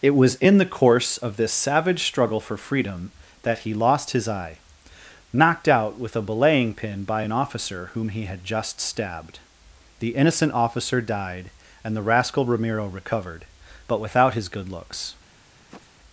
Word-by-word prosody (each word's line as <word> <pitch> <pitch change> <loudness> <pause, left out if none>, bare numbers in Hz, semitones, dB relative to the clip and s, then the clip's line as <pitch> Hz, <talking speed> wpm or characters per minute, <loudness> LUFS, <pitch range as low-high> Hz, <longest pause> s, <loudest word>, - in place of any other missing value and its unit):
It 140 +1 +5
was 130 -1 +6
in 190 +9 +7
the 190 - +6
course 125 -7 +4
of 115 -4 -7
this 115 -1 0
savage 160 +5 +2
struggle 115 -4 +1
for 105 - -8
freedom 100 -5 -4 0.3
that 115 -2 -1
he 110 -1 -6
lost 115 +6 +2
his 120 -3 0
eye, 90 -7 -7 0.7
knocked 165 +6 +4
out 110 -8 +3
with 115 -3 -9
a 115 - -2
belaying 120 +2 +3
pin 100 -2 -8
by 110 +2 -2
an 110 0 -4
officer 115 -9 -4
whom 110 -1 -4
he 110 +1 -7
had 95 -1 -11
just 110 +2 -4
stabbed. 85 -8 -5 0.6
The 115 - -3
innocent 155 +5 +3
officer 120 +1 0
died 95 -4 -7 0.3
and 110 -1 -5
the 105 - -5
rascal 125 +5 +2
Ramiro 115 -3 -1
recovered, 95 -3 -7 0.4
but - - -1
without 125 +4 +3
his 110 -6 -4
good 95 -2 -10
looks. 90 -3 -9
115 Hz, 165 wpm, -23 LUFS, 100-125 Hz, 0.7 s, in